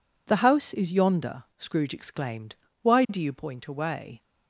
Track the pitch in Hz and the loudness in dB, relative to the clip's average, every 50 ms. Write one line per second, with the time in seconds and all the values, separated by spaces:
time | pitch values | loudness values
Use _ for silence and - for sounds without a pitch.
0 | _ _ _ _ _ - 214 175 214 254 285 294 - - - 220 190 160 175 190 | _ _ _ _ _ 0 2 6 6 6 6 4 0 -4 -4 -4 -4 0 2 2
1 | 185 190 190 170 143 123 - 131 - _ _ _ - - - 165 147 135 - - | 4 4 2 0 -2 -4 -8 -10 -16 _ _ _ -12 -4 -2 -2 -2 -2 -4 -10
2 | - - _ - 143 123 113 113 110 110 - _ _ _ _ _ _ 233 226 254 | -10 -10 _ -6 -6 -6 -6 -8 -12 -16 -18 _ _ _ _ _ _ 4 6 6
3 | 262 - 202 190 160 139 131 - 156 151 127 123 - - 139 139 156 165 151 - | 4 2 0 -4 -4 -4 -4 -6 -10 -10 -10 -10 -12 -12 -8 -6 -4 -4 -6 -8
4 | - - 117 110 _ _ _ _ _ | -10 -14 -16 -18 _ _ _ _ _